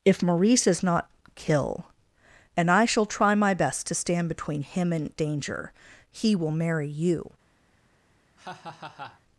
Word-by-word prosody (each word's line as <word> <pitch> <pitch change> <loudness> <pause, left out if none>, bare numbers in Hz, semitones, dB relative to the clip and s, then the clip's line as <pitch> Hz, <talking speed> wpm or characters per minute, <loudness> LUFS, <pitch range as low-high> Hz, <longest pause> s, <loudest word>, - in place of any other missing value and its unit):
"If 195 0 +4
Maurice 200 +8 +4
is 190 -2 +3
not 175 -2 0 0.3
kill, - - -2 0.7
and 175 0 +2
I 215 +6 +6
shall 225 -2 +2
try 205 0 +3
my 205 -2 +3
best 175 -3 -1
to 170 - -3
stand 175 0 -1
between 160 -2 -6
him 175 +5 -3
and 160 -3 -5
danger, 150 -3 -5 0.4
he 220 -2 0
will 160 -4 -3
marry 160 -2 -2
you. 160 +3 -3
175 Hz, 135 wpm, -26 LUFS, 160-200 Hz, 0.7 s, I